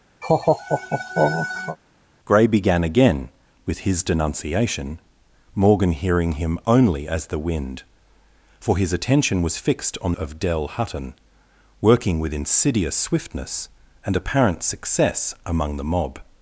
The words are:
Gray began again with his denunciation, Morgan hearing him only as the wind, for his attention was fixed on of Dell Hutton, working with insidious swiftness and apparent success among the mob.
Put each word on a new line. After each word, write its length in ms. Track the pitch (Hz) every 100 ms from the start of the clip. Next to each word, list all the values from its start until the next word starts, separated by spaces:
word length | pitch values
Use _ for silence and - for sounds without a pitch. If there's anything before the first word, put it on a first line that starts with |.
| _ _ - 160 - 151 - 156 - 147 - - 78 160 - - - - _ _ _ _
Gray 220 | - 104 113
began 380 | 107 95 87
again 460 | 82 82 127 73 65 _ _ _ -
with 120 | 90
his 260 | 95 90
denunciation, 960 | - 82 76 73 78 87 117 - 69 80 _ _ _ _ _ 101
Morgan 340 | 98 104 95
hearing 420 | 78 95 87 85
him 260 | 76 82 80 -
only 420 | 123 120 73 76
as 180 | 82 -
the 120 | 78
wind, 440 | 82 80 65 64 - _ _ _ _ _ _ _
for 160 | - 92
his 160 | 90
attention 480 | 87 - 143 - 95
was 160 | 85 -
fixed 400 | - - - -
on 100 | 90
of 260 | 87 76 80
Dell 300 | 90 80 73
Hutton, 460 | - 110 76 65 - _ _ _ _ _ _
working 400 | 104 120 104 80
with 120 | 78
insidious 600 | 73 76 - 147 113 78
swiftness 720 | - - 165 - 69 65 - - _ _ _
and 100 | -
apparent 480 | 90 - 139 117 82
success 720 | - - - - 139 - - -
among 300 | - 82 76
the 80 | 71
mob. 360 | 73 87 71 - - _